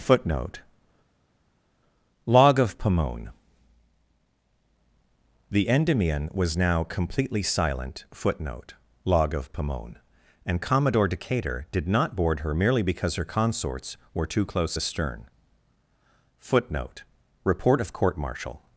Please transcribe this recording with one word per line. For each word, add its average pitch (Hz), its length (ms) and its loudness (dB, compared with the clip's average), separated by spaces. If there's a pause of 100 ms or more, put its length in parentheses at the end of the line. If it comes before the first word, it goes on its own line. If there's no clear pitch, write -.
Footnote: 82 600 0 (1600)
Log 131 340 8
of 117 200 0
Pomone. 64 500 0 (2250)
The 101 180 2
Endymion 113 640 2
was 85 240 0
now 87 280 2
completely 104 580 -2
silent, 65 720 -4
Footnote: 73 580 -4 (320)
Log 80 300 2
of 71 180 -6
Pomone. 65 440 -6 (500)
and 87 120 0
Commodore 123 480 2
Decatur 80 640 -6
did 85 160 -2
not 107 280 0
board 82 240 0
her 78 160 -4
merely 110 260 2
because 90 360 -2
her 85 80 -4
consorts 110 760 -4 (160)
were 82 100 -2
too 101 220 -2
close 82 320 -2
astern 67 480 -6 (1120)
Footnote: - 640 -2 (420)
Report 123 360 2
of 95 120 -6
Court - 240 0
martial. 62 460 -8 (140)